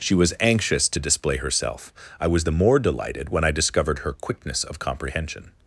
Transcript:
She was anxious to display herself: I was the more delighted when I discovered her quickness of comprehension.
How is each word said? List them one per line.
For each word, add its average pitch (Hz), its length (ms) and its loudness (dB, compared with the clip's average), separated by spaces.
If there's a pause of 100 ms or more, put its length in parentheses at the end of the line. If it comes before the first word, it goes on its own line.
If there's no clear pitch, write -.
She - 140 2
was 87 240 4
anxious 110 500 2
to - 100 -4
display 73 380 0
herself: 65 560 -4 (300)
I 85 60 0
was 82 180 4
the 78 60 2
more 107 280 6
delighted 67 480 -2
when 80 160 0
I 78 80 4
discovered 76 480 0
her 71 140 -6
quickness - 520 -6
of - 140 -10
comprehension. 69 720 -6 (160)